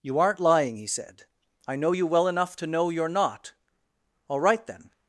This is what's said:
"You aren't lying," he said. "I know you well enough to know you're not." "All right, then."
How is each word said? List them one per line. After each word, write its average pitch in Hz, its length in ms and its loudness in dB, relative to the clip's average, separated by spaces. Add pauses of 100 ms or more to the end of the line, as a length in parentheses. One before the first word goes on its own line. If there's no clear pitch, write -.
"You 135 140 -4
aren't 185 220 2
lying," 160 380 2
he 107 100 -12
said. - 380 -8 (420)
"I 135 80 -4
know 151 160 0
you 180 160 0
well 170 200 4
enough 175 300 -2
to 170 100 -10
know 165 220 0
you're 165 260 -4
not." 160 380 -4 (760)
"All 139 120 -2
right, 214 260 2
then." - 260 -18 (180)